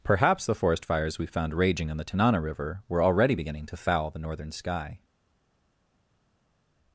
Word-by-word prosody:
Perhaps - - +4
the - - +2
forest 80 - +1
fires 80 -1 -2
we 85 - -3
found 80 -2 -3
raging 85 -2 +1
on 80 - -5
the 75 - -5
Tanana 105 +3 +3
River 80 +3 -6
were 85 -4 +2
already 95 -1 +5
beginning 75 -2 -5
to 90 - -12
foul 80 -5 0
the 80 - -11
northern 80 -1 -8
sky. 80 -3 -6
80 Hz, 165 wpm, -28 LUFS, 75-90 Hz, -, already